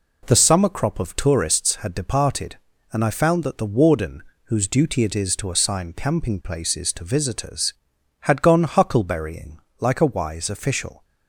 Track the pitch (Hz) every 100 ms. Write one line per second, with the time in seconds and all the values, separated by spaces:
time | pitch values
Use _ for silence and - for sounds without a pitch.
0 | _ _ - 117 - 165 202 - 107 -
1 | 92 - 139 135 80 - - - 104 87
2 | 90 135 143 - 90 - _ _ _ 113
3 | 110 - 156 175 139 - 107 104 160 135
4 | 85 69 - _ _ 110 101 131 160 -
5 | 110 107 95 - 98 87 - 98 87 -
6 | 135 165 123 98 - 82 82 80 80 -
7 | 85 135 139 - - - - - _ _
8 | _ _ - 139 170 165 165 - 185 127
9 | 90 85 78 82 - 76 _ _ 117 131
10 | 156 98 78 80 - 101 - - - -
11 | _ _